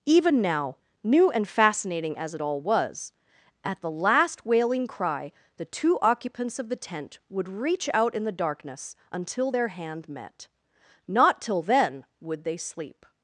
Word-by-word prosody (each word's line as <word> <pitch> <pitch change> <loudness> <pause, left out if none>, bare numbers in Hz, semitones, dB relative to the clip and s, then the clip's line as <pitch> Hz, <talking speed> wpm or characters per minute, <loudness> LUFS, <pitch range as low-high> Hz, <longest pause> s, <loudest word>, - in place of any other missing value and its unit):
Even 325 -3 +6
now, 145 -8 -1 0.3
new 310 - +6
and 225 - -1
fascinating 190 -7 +2
as 160 0 -7
it 160 - -8
all 145 -1 -3
was, 215 +9 -1 0.5
at 195 -1 -5
the 165 - -4
last 225 - +3
wailing 235 +2 +2
cry - - -4 0.2
the - - -8
two 335 +3 +1
occupants 245 +2 0
of 260 -4 -6
the 250 - -3
tent 150 - -11
would 190 -1 -5
reach 295 - -2
out 225 +2 +2
in 215 - -3
the 220 - -2
darkness 150 -6 -6 0.2
until 250 +10 -3
their 245 -2 0
hand 160 -4 -10
met. 145 - -14 0.6
Not - - +5
till 190 -7 -2
then 165 - +2
would 160 -1 -8
they 165 0 -4
sleep. 160 -3 -10
205 Hz, 165 wpm, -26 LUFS, 160-245 Hz, 0.6 s, Even